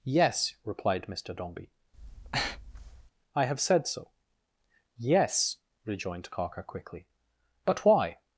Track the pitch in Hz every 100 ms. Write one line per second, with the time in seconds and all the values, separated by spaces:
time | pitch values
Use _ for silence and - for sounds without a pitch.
0 | 135 147 156 - - - 107 101 104 95
1 | - 92 - - 90 85 - _ _ -
2 | - - - - - - - - - -
3 | - _ _ - 117 143 - 180 - -
4 | - _ _ _ _ _ _ _ _ -
5 | 117 180 143 - - - _ _ 107 98
6 | 92 87 - - 87 - - 90 - 85
7 | _ _ _ _ _ _ - 180 208 202
8 | 87 - _